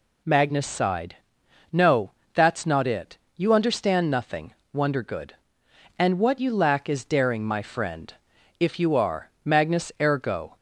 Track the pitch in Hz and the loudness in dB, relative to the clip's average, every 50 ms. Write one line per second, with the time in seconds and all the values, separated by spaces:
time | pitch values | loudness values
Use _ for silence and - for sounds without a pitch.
0 | _ _ _ _ _ 160 151 143 147 147 143 143 139 - - - 123 98 92 85 | _ _ _ _ _ 2 4 4 4 2 0 -4 -4 -6 -4 -2 -2 -2 -2 -4
1 | 85 92 - _ _ _ _ _ _ _ _ _ _ _ - 170 180 170 139 117 | -8 -12 -16 _ _ _ _ _ _ _ _ _ _ _ 0 4 4 4 4 4
2 | 98 101 _ _ _ _ _ - 160 165 - - - 165 147 139 131 131 113 95 | 0 -6 _ _ _ _ _ 4 4 4 2 0 -4 -2 0 0 0 -2 -4 -4
3 | 82 _ - _ _ _ _ - 180 220 220 214 208 240 226 - - 208 185 180 | -6 _ -20 _ _ _ _ -4 0 2 2 2 2 0 -2 -2 -2 0 0 2
4 | 175 156 135 123 - _ - 82 78 - - _ _ _ - 139 143 143 139 135 | 0 0 -2 -2 -4 _ -10 -10 -10 -12 -20 _ _ _ -4 -2 -2 -2 -2 -4
5 | 110 - 104 82 73 - - _ _ _ _ _ _ _ _ _ - _ _ - | -6 -6 -8 -8 -10 -12 -18 _ _ _ _ _ _ _ _ _ -20 _ _ 0
6 | 175 180 185 175 214 247 269 - 254 262 226 202 170 147 139 139 _ - 147 131 | 0 0 2 2 0 0 0 -2 -4 -2 0 2 2 2 2 0 _ -4 -6 -6
7 | - _ 156 139 131 127 117 110 107 110 107 104 101 - - 123 107 90 82 82 | -4 _ 0 2 2 2 0 -2 -4 -4 -4 -4 -6 -8 -6 -6 -4 -4 -6 -10
8 | 85 - - _ _ _ _ _ _ _ _ _ 170 160 - - 170 165 151 127 | -14 -18 -20 _ _ _ _ _ _ _ _ _ -4 -4 -2 -2 -2 0 2 2
9 | 107 90 80 76 - _ _ _ _ 151 156 151 156 160 170 170 - - - _ | 0 0 -2 -6 -10 _ _ _ _ 2 2 2 4 2 0 -2 -4 -6 -6 _
10 | 147 151 147 131 - 120 98 85 80 80 - _ | 0 0 0 0 -2 -4 -4 -4 -6 -10 -16 _